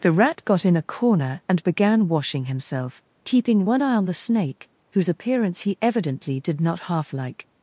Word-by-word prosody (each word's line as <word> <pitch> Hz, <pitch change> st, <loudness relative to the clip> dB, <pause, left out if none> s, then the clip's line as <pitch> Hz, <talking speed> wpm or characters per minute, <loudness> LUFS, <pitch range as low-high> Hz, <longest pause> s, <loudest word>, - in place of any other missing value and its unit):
The 175 Hz, -, +4 dB
rat 230 Hz, -, +3 dB
got 200 Hz, -4 st, +2 dB
in 180 Hz, -2 st, +5 dB
a 165 Hz, -, +1 dB
corner 160 Hz, -, 0 dB
and 180 Hz, -3 st, +2 dB
began 205 Hz, +5 st, +3 dB
washing 145 Hz, -4 st, -1 dB
himself, 130 Hz, -1 st, -5 dB, 0.2 s
keeping 235 Hz, -6 st, +3 dB
one 255 Hz, +6 st, +2 dB
eye 265 Hz, -3 st, +2 dB
on 210 Hz, -3 st, +2 dB
the 180 Hz, -1 st, -3 dB
snake, 200 Hz, -, -1 dB, 0.2 s
whose 190 Hz, -2 st, +1 dB
appearance 215 Hz, +1 st, -1 dB
he 200 Hz, -2 st, -2 dB
evidently 150 Hz, -, -1 dB
did 155 Hz, +3 st, -3 dB
not 165 Hz, 0 st, 0 dB
half 160 Hz, -5 st, -4 dB
like. 130 Hz, -2 st, -8 dB
180 Hz, 190 wpm, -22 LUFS, 150-220 Hz, 0.2 s, in